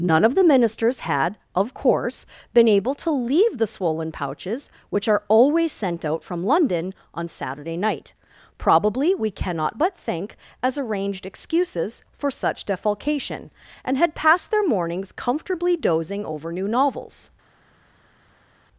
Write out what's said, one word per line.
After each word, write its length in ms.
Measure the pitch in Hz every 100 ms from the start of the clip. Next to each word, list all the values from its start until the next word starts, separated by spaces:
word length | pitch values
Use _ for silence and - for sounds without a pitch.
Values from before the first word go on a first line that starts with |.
None 220 | 175 160
of 80 | 214
the 100 | 294
Ministers 580 | 359 262 233 - 226 -
had 340 | - 143 160 208 _
of 220 | 180 220
course 520 | - 262 151 175 - - - -
been 160 | 240 233
able 240 | 202 202
to 160 | 285 -
leave 480 | 285 240 302 453 269
the 100 | 220
swollen 460 | - 180 160 160
pouches 560 | - 139 143 180 262 - _ _
which 220 | 208 220
are 140 | 208 _
always 460 | 220 277 330 330
sent 320 | - 185 170 151
out 180 | 160
from 180 | - 175
London 520 | 185 320 269 170 180 - _
on 140 | - 170
Saturday 480 | - 135 139 147 165
night, 380 | 208 160 - _ _ _ _ _
probably, 560 | - 165 202 220 302
we 160 | 370 220
cannot 480 | - 190 165 156 220
but 200 | 349 -
think, 400 | - 170 196 - - _
as 140 | 262 269
arranged 480 | 240 202 196 190 190
excuses 760 | - - 330 359 175 190 - _ _
for 140 | 285
such 320 | - 175 -
defalcation, 880 | - 190 214 208 - 302 - 127 - _ - -
and 140 | - 262
had 180 | 330 -
passed 360 | 311 349 -
their 140 | 427 403
mornings 460 | 202 170 175 196
comfortably 640 | - - 269 - 349 349 339
dozing 480 | 220 165 160 202
over 260 | 202 156 160
new 160 | 175 196
novels. 640 | 233 277 180 - - - _ _ _ _ _ _ _ _ _ _ _ _ _ _